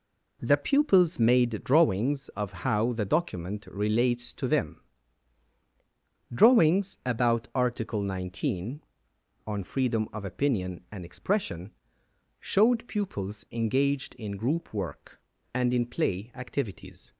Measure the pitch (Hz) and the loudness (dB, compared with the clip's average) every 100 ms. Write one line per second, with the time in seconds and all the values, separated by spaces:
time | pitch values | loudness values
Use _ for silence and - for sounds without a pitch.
0 | _ _ _ _ 120 139 - 277 302 185 | _ _ _ _ 0 0 4 2 6 4
1 | 170 - 113 127 123 107 - 147 139 95 | 4 2 4 4 2 -2 2 4 4 2
2 | 123 143 - - 101 - 131 107 120 113 | 0 -2 -6 -6 -6 -4 0 0 0 -2
3 | 101 151 - 92 87 101 - 98 107 107 | 0 0 0 -8 -6 -6 -8 -2 0 2
4 | 123 123 - - 127 143 80 - _ _ | 2 0 -6 -6 0 0 -2 -12 _ _
5 | _ _ _ _ _ _ _ _ _ _ | _ _ _ _ _ _ _ _ _ _
6 | _ _ _ 120 220 247 156 185 190 - | _ _ _ 6 6 8 6 4 -2 -6
7 | 123 113 120 117 - 131 123 - 117 107 | -6 0 2 2 -2 0 0 0 -4 -2
8 | 101 92 92 - 147 92 98 147 _ _ | -2 -2 -6 -4 -2 -2 -6 -8 _ _
9 | _ _ _ _ - 104 95 135 127 113 | _ _ _ _ -6 -6 -4 -2 0 0
10 | 107 110 98 - 143 110 92 90 _ 101 | -2 -6 -8 -2 0 0 -2 -8 _ -10
11 | 85 - - 202 - 85 98 _ _ _ | -10 -10 -2 -2 -2 -8 -10 _ _ _
12 | _ _ _ _ - - 233 240 - 208 | _ _ _ _ -2 2 4 2 -4 -6
13 | 202 - 98 104 - 117 113 127 139 139 | -4 -4 -6 -8 -8 -4 0 2 0 -2
14 | - - 107 98 117 165 - 107 85 - | -8 -8 -8 -4 -2 -2 -4 -4 -4 -8
15 | - - _ _ _ 127 123 123 120 - | -20 -20 _ _ _ -2 0 0 -2 -2
16 | 143 92 110 127 127 - 113 - 120 - | -2 -2 -8 -12 -6 -4 -4 -6 -14 -14
17 | - | -16